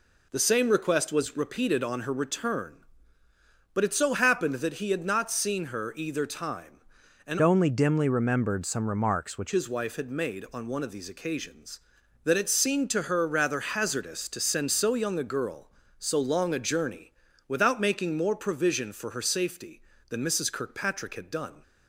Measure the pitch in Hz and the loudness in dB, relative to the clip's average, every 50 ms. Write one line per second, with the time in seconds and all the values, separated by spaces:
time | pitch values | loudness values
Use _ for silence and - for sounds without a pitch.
0 | _ _ _ _ _ _ - 131 - - 220 247 247 240 214 - - 180 170 156 | _ _ _ _ _ _ -2 0 2 4 4 4 6 6 4 4 4 4 2 2
1 | - - 156 151 139 - - 143 147 - - 220 254 233 160 127 123 120 123 123 | 2 2 2 0 0 0 -4 -4 -6 -4 -2 -2 2 2 2 2 2 -2 -4 -4
2 | 110 135 135 127 143 139 - - - 233 220 139 92 80 78 - - - - - | -4 -4 -2 -2 -2 -4 -4 -4 -2 -2 -2 -2 -4 -8 -14 -20 -20 -20 -20 -20
3 | - - _ _ _ _ _ _ _ _ _ _ _ _ _ 190 202 202 - - | -20 -20 _ _ _ _ _ _ _ _ _ _ _ _ _ 2 2 2 2 2
4 | 294 285 240 180 247 254 247 247 175 147 135 123 147 165 160 - 208 202 190 180 | 2 2 4 6 6 6 6 4 2 0 0 0 -2 -4 -2 -4 -2 -2 -2 -2
5 | 165 190 202 226 226 226 - - - 208 202 190 170 135 123 113 107 117 - 156 | 0 0 0 0 0 -2 -2 -2 0 0 -2 -2 -4 -4 -4 -4 -6 -6 -6 -6
6 | 160 156 143 147 143 - - - 175 160 120 95 80 - - _ _ - - - | -6 -4 -2 -2 -2 -4 -4 -6 -6 -6 -6 -6 -10 -16 -20 _ _ -20 -20 -20
7 | - - _ _ _ - 156 180 160 170 185 190 180 151 127 113 143 147 151 156 | -20 -20 _ _ _ -6 2 4 6 6 6 6 4 4 4 4 4 4 4 4
8 | 151 139 127 120 117 120 123 127 117 104 101 95 90 - - 117 110 107 101 104 | 4 4 4 4 4 4 4 4 2 2 0 0 -2 -4 -4 -2 -2 0 0 2
9 | 113 110 101 87 - - - - 98 - - 185 147 120 120 120 117 113 - 151 | 2 2 2 0 -2 -6 -8 -8 -6 0 0 -2 0 0 -4 -4 -4 -4 -6 -6
10 | 139 123 127 156 165 135 98 95 104 - - 123 113 113 131 143 147 117 95 101 | -8 -6 -4 -4 -4 -4 -4 -8 -12 -10 -10 -10 -6 -6 -4 -4 -4 -6 -8 -10
11 | 87 92 - - - 160 165 135 - - - 78 - - - - _ _ _ _ | -12 -12 -14 -10 -6 -6 -6 -6 -6 -10 -14 -20 -18 -18 -18 -18 _ _ _ _
12 | _ _ _ _ _ 156 170 190 202 - - - - 262 277 285 269 - - 208 | _ _ _ _ _ 2 2 2 2 0 2 2 2 2 2 0 0 0 0 -2
13 | 160 - 180 175 170 156 151 156 151 143 143 139 - - - 214 214 202 135 131 | 0 0 0 0 0 2 2 2 2 2 0 -2 -4 -4 -2 -2 -2 0 0 -4
14 | 90 85 78 - - - - 117 - - - 156 143 135 - - 202 220 254 240 | -4 -6 -10 -10 -10 -8 -6 -2 -2 0 0 0 0 0 0 2 2 2 2 2
15 | 214 208 190 160 135 110 - 139 127 101 80 73 - _ _ _ _ _ - - | 0 0 -2 -2 -4 -2 -2 -2 -2 -2 -6 -10 -16 _ _ _ _ _ -18 -8
16 | - - - 147 135 127 151 175 180 175 156 131 117 - 147 165 160 127 92 80 | -4 0 2 2 2 4 2 2 2 2 0 -2 0 0 0 0 0 -2 -4 -8
17 | - - _ _ _ _ _ _ _ _ 131 135 202 240 262 226 202 202 196 - | -18 -20 _ _ _ _ _ _ _ _ 0 2 4 2 4 2 0 0 0 0
18 | 185 170 160 156 165 202 214 214 - 208 170 127 165 180 - 127 123 104 101 - | -2 -2 0 0 0 0 0 -2 -2 -4 -2 2 2 2 2 0 -4 -6 -8 -8
19 | - 113 107 123 113 - - 185 180 170 - - - 85 - - - - _ _ | -10 -8 -6 -4 -2 -2 0 0 -2 -2 -4 -10 -16 -16 -16 -20 -20 -20 _ _
20 | _ _ - 117 131 160 - - 151 - - - 123 - - - - 98 95 - | _ _ -6 -4 -2 0 0 0 0 -2 -4 -4 -8 -8 -8 -4 -4 -4 -4 -4
21 | 113 101 - 110 92 90 156 160 147 90 76 73 - _ _ _ _ | -10 -10 -10 -12 -10 -8 -6 -6 -6 -8 -12 -18 -20 _ _ _ _